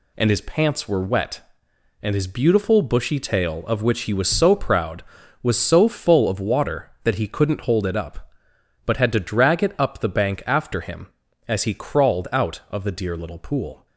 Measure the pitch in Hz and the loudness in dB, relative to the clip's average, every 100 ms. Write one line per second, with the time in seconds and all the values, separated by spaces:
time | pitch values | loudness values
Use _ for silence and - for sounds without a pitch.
0 | _ - 110 101 - - 156 - - 98 | _ 0 2 2 -2 0 0 0 -2 -2
1 | 95 113 - - _ _ _ _ _ _ | 0 0 -2 -10 _ _ _ _ _ _
2 | 107 101 92 107 147 196 202 220 131 123 | -4 -2 -2 2 4 4 4 2 4 0
3 | - 143 - 98 87 80 85 110 113 117 | 0 -6 -2 -2 0 -4 -4 -2 0 -2
4 | - 95 95 - 170 202 - 92 80 82 | -2 -2 0 2 4 2 2 0 0 -12
5 | - - - _ 120 113 - 165 226 - | -18 -20 -20 _ -2 0 4 6 4 2
6 | - 160 98 95 98 131 139 78 - _ | 4 4 4 0 0 0 0 -4 -10 _
7 | 113 101 107 - 151 147 - 113 98 101 | -2 -2 -6 0 0 0 0 0 0 -4
8 | 76 - - _ _ _ _ _ - 113 | -6 -12 -14 _ _ _ _ _ -4 0
9 | 123 107 85 107 131 170 196 - 135 - | 2 0 0 2 4 4 -2 -2 -4 -2
10 | 107 104 101 98 - 143 - 92 - 85 | -2 0 -2 -2 -2 -2 -2 -8 -8 -14
11 | 90 _ _ _ - 107 - 101 - 147 | -16 _ _ _ -6 -2 -2 -6 -2 2
12 | 135 90 90 131 95 - _ 104 101 90 | 4 2 -2 -2 -2 -6 _ -6 -6 -4
13 | 90 85 82 82 - 143 78 67 _ | -6 -6 -8 -12 -6 -4 -4 -12 _